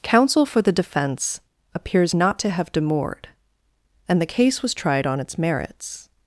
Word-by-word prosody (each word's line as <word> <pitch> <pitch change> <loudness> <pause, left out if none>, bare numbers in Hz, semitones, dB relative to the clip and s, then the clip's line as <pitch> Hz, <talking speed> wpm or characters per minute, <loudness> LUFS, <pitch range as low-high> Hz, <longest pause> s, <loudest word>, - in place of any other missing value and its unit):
Counsel 275 +6 +5
for 230 -5 +1
the 200 - +4
defense 145 -8 -2 0.3
appears 175 -2 +1
not 180 +3 +2
to 210 - 0
have 175 -2 -4
demurred 155 -2 -3 0.8
and 180 -1 +2
the 165 - -1
case 245 +3 +2
was 250 -2 -1
tried 135 0 -1
on 135 +1 -2
its 135 - -8
merits. 165 0 -5
180 Hz, 165 wpm, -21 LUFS, 155-225 Hz, 0.8 s, Counsel